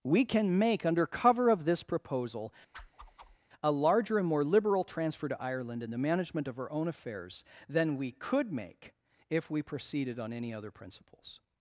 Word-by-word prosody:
We 170 - +5
can 215 -5 +2
make, 215 -3 +3
under 165 0 +4
cover 245 +5 +5
of 200 -10 +3
this 170 0 +2
proposal, 120 -9 -5 1.1
a 150 - +4
larger 210 +9 +3
and 185 - 0
more 150 -3 +2
liberal 200 +2 +4
transfer 160 -2 -4
to 130 - -6
Ireland 125 -2 -5
in 115 - -8
the 115 - -7
management 155 +1 -1
of 130 0 -8
our 130 - -7
own 155 +2 -2
affairs 115 - -8 0.3
than 160 -1 +1
we 130 -3 -5
could 270 - -1
make - - -10 0.4
if 160 0 -2
we 150 -1 -1
proceeded 140 -4 -5
on 115 0 -6
any 120 -1 -7
other 105 -1 -10
principles. - - -17
150 Hz, 175 wpm, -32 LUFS, 130-175 Hz, 1.1 s, We